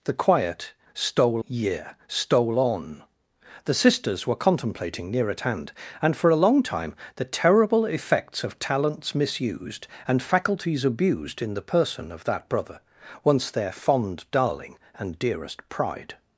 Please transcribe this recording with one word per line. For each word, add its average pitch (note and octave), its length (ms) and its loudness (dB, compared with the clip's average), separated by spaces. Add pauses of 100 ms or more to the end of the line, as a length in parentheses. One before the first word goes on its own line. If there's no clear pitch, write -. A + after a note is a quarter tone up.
The C3+ 80 -2
quiet, A#2 600 0 (200)
stole A#2 520 0
year G2+ 480 -4 (140)
stole A#2+ 500 2
on. E2+ 460 -2 (640)
The C#3+ 80 0
sisters A3 520 2
were B2 80 0
contemplating G2 800 0
near A#2 180 0
at F#2 120 -6
hand, G2+ 300 -4 (300)
and D#3 140 2
for E3+ 160 4
a D#3 100 4
long B3 220 4
time, E2 320 -6 (180)
the C3 100 -6
terrible G#3+ 600 4
effects - 560 -2
of - 160 -6
talents D3 560 -2
misused C3 720 -2 (220)
and C3 120 2
faculties F3 640 0
abused A#2+ 560 0
in G#2+ 140 -4
the G2+ 80 -4
person C#3+ 480 -2
of E2 140 -14
that - 240 -2
brother, - 320 -4 (420)
once C#3+ 300 2
their G2+ 180 -2
fond G#2 600 0
darling A2 460 -2 (200)
and F2+ 220 -6
dearest F2 400 -4 (100)
pride. - 460 -6 (220)